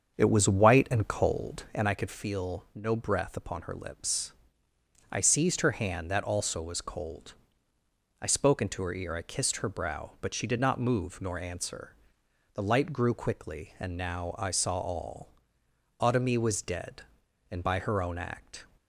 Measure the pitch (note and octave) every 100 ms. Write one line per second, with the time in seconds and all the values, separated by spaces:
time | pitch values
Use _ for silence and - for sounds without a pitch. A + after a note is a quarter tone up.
0 | _ - A2 G#2+ G#2 G2 G#2+ C3 - A#2
1 | G2+ - F2+ - - - - - G#2 G2
2 | G2 - G#2+ G2 F2+ F2+ - G#2+ A2 A2+
3 | A2+ F#2 F2 - - E2+ - - - -
4 | - - - - _ _ _ _ _ _
5 | _ G#2 - - F3 - D#3 - G#2 F2
6 | E2 G2 A2+ G#2 - F2 D#2+ E2+ - F2
7 | D#2+ D#2+ - - _ _ _ _ _ _
8 | _ _ G#2+ - C#3+ C#3 G2+ - F2+ F#2
9 | F2 E2 - - - - - F#2+ E2 D2
10 | D2+ - G2 - A2 A#2+ C3 - B2 A#2
11 | E2+ - F#2+ F2 F2 F2+ - - - -
12 | _ _ _ _ _ - G2+ A#2+ D3 B2+
13 | A#2+ A2 - - - D#2 - - F#2 F2
14 | F2 F2 F2 - G2 - - F2+ - F2
15 | - - - _ _ _ _ _ _ _
16 | A#2+ B2 B2+ A#2+ A2+ G#2 - E2+ - -
17 | - _ _ _ _ F2+ F2+ F#2 - G2+
18 | F2 F2 F2 - - - - _